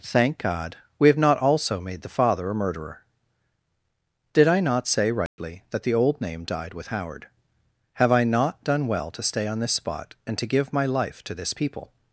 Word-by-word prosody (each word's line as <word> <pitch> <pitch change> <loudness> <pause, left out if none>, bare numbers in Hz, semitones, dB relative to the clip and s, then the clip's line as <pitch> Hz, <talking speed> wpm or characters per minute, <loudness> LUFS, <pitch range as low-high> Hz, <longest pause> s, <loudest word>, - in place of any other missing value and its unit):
Thank 125 +5 +2
God, 85 0 -4 0.2
we 145 - +8
have 150 - +5
not 150 -1 +5
also 140 -4 +2
made 90 -1 -10
the - - -12
father 90 +1 +1
a 105 - -3
murderer. 90 -7 -5 1.3
Did 150 0 +8
I 175 +3 +5
not 125 -8 0
say 110 -1 +3
rightly, 85 -4 -6
that 110 - -5
the 120 - 0
old 135 +6 +3
name 85 -8 -7
died - - -6
with - - -12
Howard? - - -7 0.7
Have 125 0 +3
I 125 -1 +6
not 120 +5 0
done 145 -2 0
well 110 - -3
to - - -11
stay 105 - 0
on 110 +1 -4
this 115 - 0
spot - - -4
and 110 -2 -4
to 120 - -3
give 135 +3 0
my 140 -1 +1
life 130 -3 -3
to - - -8
this - - -3
people?" 145 -3 -6
120 Hz, 205 wpm, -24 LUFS, 100-140 Hz, 1.3 s, we